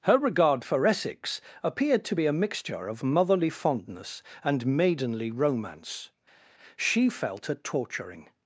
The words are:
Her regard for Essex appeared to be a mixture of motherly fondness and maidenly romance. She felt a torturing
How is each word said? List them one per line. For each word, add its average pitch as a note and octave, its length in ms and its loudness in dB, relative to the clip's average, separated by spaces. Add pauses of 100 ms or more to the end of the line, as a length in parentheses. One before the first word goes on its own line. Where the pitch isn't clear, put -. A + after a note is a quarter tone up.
Her A#3 120 8
regard D#3+ 480 4
for C#3+ 220 2
Essex - 540 -2 (200)
appeared C4 440 0
to - 100 -2
be D#3+ 120 2
a D3 60 4
mixture D3 560 -4
of A2+ 160 -8
motherly E3+ 460 2
fondness G#2 720 -4 (240)
and C#3 200 0
maidenly C3 640 0
romance. A2+ 800 -4 (640)
She - 340 2
felt G#2+ 400 -4
a D3 60 -2
torturing F2+ 720 -6 (180)